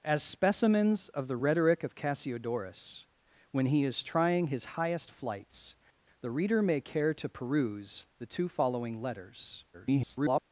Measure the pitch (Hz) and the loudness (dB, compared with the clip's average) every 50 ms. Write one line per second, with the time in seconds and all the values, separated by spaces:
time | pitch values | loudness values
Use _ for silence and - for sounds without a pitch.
0 | - 156 151 151 - - - _ 190 190 202 - 240 220 214 208 208 214 214 202 | 2 2 0 0 0 -4 -2 _ 2 2 4 4 4 4 6 6 4 4 2 2
1 | - - - 143 131 127 131 120 131 147 156 170 160 160 170 - - 131 _ - | -2 -8 -6 -6 -4 -2 -2 0 2 2 4 6 6 4 4 4 0 -8 _ -4
2 | - 143 143 - - 139 120 117 117 117 120 117 95 92 - - - - - - | -4 -4 -4 -2 -6 -6 -6 -6 -4 -4 -4 -4 -4 -8 -12 -14 -14 -14 -16 -16
3 | - _ _ _ _ _ _ _ _ _ - 135 131 131 147 147 139 135 120 - | -18 _ _ _ _ _ _ _ _ _ 0 2 2 4 4 4 4 2 -2 -4
4 | - - - 165 165 175 175 175 175 147 135 120 - - - - 165 170 170 165 | -8 0 2 2 4 4 2 2 0 0 -2 -4 -6 -8 -6 -4 -2 -2 -2 -4
5 | - - - - 139 120 104 101 101 _ - - - - - _ _ _ _ _ | -6 -12 -14 -8 -6 -6 -6 -6 -8 _ -18 -16 -16 -18 -18 _ _ _ _ _
6 | _ _ _ _ - 120 117 143 180 202 226 220 208 185 160 139 - - - 156 | _ _ _ _ -8 -4 -2 -2 0 2 2 2 4 2 2 0 -2 -4 -2 0
7 | 147 156 151 - - - - - 131 123 143 151 131 110 104 104 101 104 - - | 0 0 0 -2 -6 -10 -8 -8 -4 0 2 2 2 0 -2 -8 -10 -12 -14 -14
8 | - _ _ _ 120 - - - 180 175 - - 139 127 123 120 120 117 113 110 | -16 _ _ _ -14 -8 -4 -4 -4 -2 0 0 0 0 0 -2 -4 -4 -6 -6
9 | 117 127 113 101 90 95 - - - - - - - _ - 87 90 123 139 139 | -6 -6 -8 -8 -12 -18 -18 -18 -16 -16 -16 -16 -20 _ -20 -8 0 2 2 2
10 | 120 - - 131 143 151 131 - _ _ | 2 0 -2 0 2 2 2 2 _ _